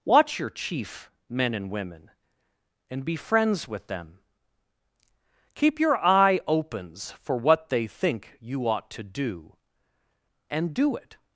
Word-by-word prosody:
Watch - - +6
your - - -3
chief - - -7 0.2
men 125 -1 0
and 100 -3 -5
women, 90 -6 -8 0.8
and 130 +1 -7
be 165 - -2
friends 220 0 +2
with 105 -5 -9
them. 85 0 -9 1.3
Keep 305 +1 +2
your 310 -4 +4
eye 190 0 +6
opens 100 - -3
for 135 -4 -4
what 160 +6 +4
they 115 -2 0
think 105 +3 -3
you 125 +1 -5
ought 110 -1 -1
to 110 - -9
do, 100 - -6 0.9
and 155 +2 -2
do 285 +2 +2
it. - - -14
130 Hz, 135 wpm, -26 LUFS, -, 1.3 s, Watch